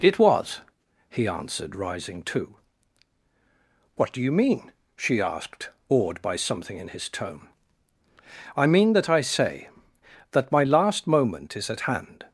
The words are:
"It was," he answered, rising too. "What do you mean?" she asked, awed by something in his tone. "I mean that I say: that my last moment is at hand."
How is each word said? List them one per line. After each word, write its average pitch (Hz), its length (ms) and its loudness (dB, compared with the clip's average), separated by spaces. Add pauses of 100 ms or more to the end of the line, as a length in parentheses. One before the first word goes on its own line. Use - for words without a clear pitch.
"It 185 160 4
was," 190 440 4 (480)
he 117 180 -2
answered, 80 480 -8
rising 90 500 -8
too. - 320 -6 (1400)
"What - 160 0
do 127 80 -6
you 127 100 0
mean?" 214 400 2 (260)
she 117 240 0
asked, - 500 -8 (180)
awed 98 320 0
by 90 160 -4
something 95 400 -6
in 85 120 -12
his 90 200 -12
tone. - 400 -10 (1040)
"I 143 120 2
mean 202 260 6
that 190 160 2
I 160 120 4
say: 92 480 -2 (640)
that 135 200 2
my 147 120 4
last 165 440 2
moment 120 480 0
is 104 160 -8
at 110 100 -6
hand." - 420 -6 (100)